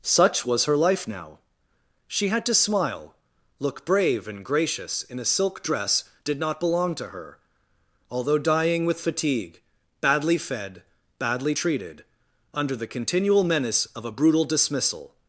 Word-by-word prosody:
Such - - +4
was 120 -1 +2
her 150 - +2
life 180 +4 +2
now. 85 -8 -11 0.7
She 205 - 0
had 225 +3 -1
to 235 - +1
smile, 205 - +2 0.4
look 140 -1 -5
brave 190 - +2
and 100 -2 -10
gracious 150 +6 -1
in 125 0 -11
a 120 - -8
silk 195 - +1
dress - - +1 0.2
did 145 -1 -3
not 155 -1 -3
belong 175 0 0
to - - -7
her, - - -14 0.7
although 125 +5 0
dying 165 +2 +1
with 170 0 0
fatigue, 145 - -2 0.4
badly 165 +3 +3
fed, 100 - -8 0.4
badly 130 +4 -1
treated, 150 -2 -3 0.5
under 145 -2 -2
the 115 -2 -7
continual 185 - +2
menace 150 -10 +1
of 115 0 -13
a 115 - -6
brutal 160 +7 +3
dismissal. 470 - +1
150 Hz, 150 wpm, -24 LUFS, 125-170 Hz, 0.7 s, Such